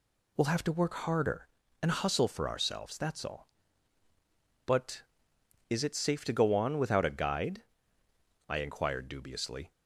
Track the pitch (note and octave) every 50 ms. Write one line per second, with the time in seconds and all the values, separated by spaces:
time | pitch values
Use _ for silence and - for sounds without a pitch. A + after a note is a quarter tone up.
0 | _ _ _ _ _ _ _ - D3 C#3+ E3 E3 - E3+ D#3 E3 F3 E3+ - -
1 | - E3 E3 E3 C#3+ G2 A#1+ - - _ _ _ _ _ _ _ - E3 D#3 -
2 | - G3 - - C3 G#2 - - D#2 B1 A1+ - - - - G#1 G#1+ - - -
3 | D3 D#3 - - - - G2 - - _ _ _ _ _ _ _ _ _ _ _
4 | _ _ _ _ _ _ _ _ _ _ _ _ _ - C3 B2+ C3 - - -
5 | - _ _ _ _ _ _ _ _ _ _ _ _ _ A#2 A#2 C#3 D3 - -
6 | - - D3 D3 - - B2 A#2+ A2+ G#2+ G#2 G2+ G#2+ C3 D3+ D3+ C3+ G#2+ A2 G2
7 | F2+ D#2 C#2+ C#2+ - D2 C#2+ D2+ F#2 D3+ F#3+ - - _ _ _ _ _ _ _
8 | _ _ _ _ _ _ _ _ _ - D2+ D2+ D2 D2 - - D#2+ D2 C2+ B1+
9 | B1+ B1+ C#2 C2+ C2 C2 B1 A#1+ - - A#1+ C2+ E2 - _ _ _